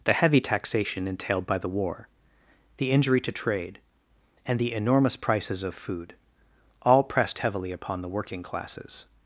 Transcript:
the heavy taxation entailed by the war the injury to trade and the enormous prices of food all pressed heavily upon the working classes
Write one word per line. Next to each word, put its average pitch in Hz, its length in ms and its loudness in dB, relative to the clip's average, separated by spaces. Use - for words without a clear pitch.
the 113 100 4
heavy 151 280 6
taxation 104 680 -2
entailed 92 380 -2
by 95 120 -2
the 92 120 -4
war 92 380 -4
the 131 140 -2
injury 135 300 4
to 120 100 -6
trade 98 480 -4
and 123 120 0
the 120 160 0
enormous 123 420 2
prices 101 480 0
of 92 120 -4
food 85 400 -8
all 131 220 6
pressed - 360 0
heavily 98 320 -2
upon 90 300 -6
the 90 60 -6
working 95 340 -6
classes - 640 -10